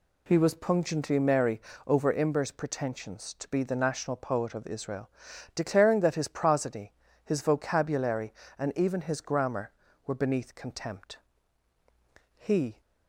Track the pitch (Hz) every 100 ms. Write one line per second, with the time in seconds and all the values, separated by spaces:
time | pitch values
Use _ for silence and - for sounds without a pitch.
0 | _ _ - 175 160 - - 180 170 156
1 | 143 143 139 135 120 110 - - - 143
2 | 139 - 156 147 135 - 147 - 135 127
3 | - 92 - - - 139 131 127 131 127
4 | - 123 - 127 117 110 - 107 - 98
5 | - _ - - - - 160 202 214 220
6 | 175 156 143 - 165 151 135 107 101 _
7 | _ _ - 151 156 147 - 165 156 143
8 | 127 113 110 _ - - 143 - 180 185
9 | 156 151 - 143 131 110 107 _ _ _
10 | - 131 131 131 - - 127 - 120 98
11 | - - _ _ _ _ _ _ _ _
12 | _ _ _ _ - 202 123 - _ _